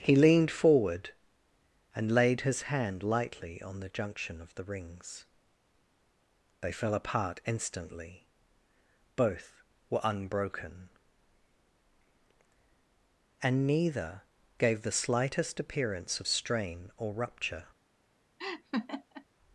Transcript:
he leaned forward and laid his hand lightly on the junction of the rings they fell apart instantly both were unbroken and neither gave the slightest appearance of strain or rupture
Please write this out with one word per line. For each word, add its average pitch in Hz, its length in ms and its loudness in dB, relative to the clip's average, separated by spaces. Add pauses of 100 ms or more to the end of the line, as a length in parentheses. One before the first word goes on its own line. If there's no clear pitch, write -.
he 143 120 6
leaned 160 340 8
forward 104 640 4 (840)
and 110 160 0
laid 123 300 4
his 131 220 0
hand 104 400 -2
lightly 104 580 -2
on 98 200 -10
the 95 80 -10
junction 104 520 -8
of 82 140 -18
the 95 80 -10
rings 90 640 -12 (1400)
they 90 100 -2
fell 107 240 -2
apart 98 500 -2
instantly 87 800 -6 (920)
both - 460 0 (300)
were 120 120 2
unbroken 98 880 -4 (2500)
and 135 240 4
neither 139 560 0 (340)
gave 113 240 4
the 110 100 -2
slightest 135 680 0
appearance 110 600 -4
of 101 80 -6
strain 92 680 -4
or 110 160 -6
rupture 101 540 -6 (1900)